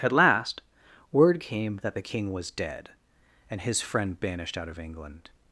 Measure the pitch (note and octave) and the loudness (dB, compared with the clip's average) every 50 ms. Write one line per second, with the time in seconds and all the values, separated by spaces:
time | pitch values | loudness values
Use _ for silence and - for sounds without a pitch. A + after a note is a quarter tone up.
0 | C3+ B2+ B2+ D3 F3+ E3 G#2+ A2 A#2 - - - _ _ _ _ _ - - - | 2 4 6 6 6 6 6 4 0 -6 -10 -12 _ _ _ _ _ -20 -20 -20
1 | _ _ - C#3 D#3 F3 F3 E3 - - A#2 G#2+ A2 G#2+ G#2 G2 - G#2+ - G#2 | _ _ 6 6 8 8 6 2 -2 -6 -6 -4 -4 -4 -4 -4 -6 -6 -6 -6
2 | F#2+ - - A2+ G#2 G2 F#2+ F#2 F2 - _ - F#2 D#2 C#2 - - - - _ | -8 -4 -4 -4 -2 -2 -4 -4 -6 -8 _ -6 -6 -6 -6 -10 -14 -18 -20 _
3 | _ _ _ _ _ _ _ _ _ _ A2 G2 - B2 A2 - - - - A#2 | _ _ _ _ _ _ _ _ _ _ -10 -4 -4 -2 -2 -2 -4 0 0 0
4 | G2+ F#2+ F2 - - F#2+ F2+ F2 E2 - - F2+ E2 E2 D#2+ E2+ E2 D#2+ D#2+ D#2+ | 0 0 -2 -4 -4 -4 -4 -4 -8 -8 -8 -8 -8 -8 -10 -12 -12 -12 -12 -12
5 | D2+ D2+ D2 D#2 _ - _ _ _ _ | -14 -14 -16 -18 _ -20 _ _ _ _